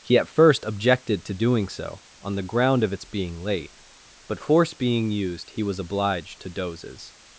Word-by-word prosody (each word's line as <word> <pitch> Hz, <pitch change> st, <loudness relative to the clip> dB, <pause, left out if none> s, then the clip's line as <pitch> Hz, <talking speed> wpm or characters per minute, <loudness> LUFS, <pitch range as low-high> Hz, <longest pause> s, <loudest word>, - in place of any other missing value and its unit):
He 125 Hz, -, +5 dB
at -, -, +1 dB
first 155 Hz, -4 st, +6 dB
objected 110 Hz, -1 st, +1 dB
to 100 Hz, -, -6 dB
doing 115 Hz, -1 st, +1 dB
so, -, -, -10 dB, 0.2 s
on 100 Hz, 0 st, -5 dB
the 100 Hz, -, -4 dB
ground 120 Hz, +5 st, +2 dB
of 100 Hz, -2 st, 0 dB
its 95 Hz, -, -8 dB
being 90 Hz, -4 st, -6 dB
late, 100 Hz, -7 st, -4 dB, 0.5 s
but -, -, -5 dB
force 165 Hz, +2 st, +4 dB
being 120 Hz, -5 st, 0 dB
used, 90 Hz, -5 st, -5 dB
he 110 Hz, -, -4 dB
was 100 Hz, -2 st, -3 dB
obliged 95 Hz, -2 st, -3 dB
to 95 Hz, -, -11 dB
dozes. 90 Hz, -2 st, -9 dB
100 Hz, 185 wpm, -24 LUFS, 95-120 Hz, 0.5 s, first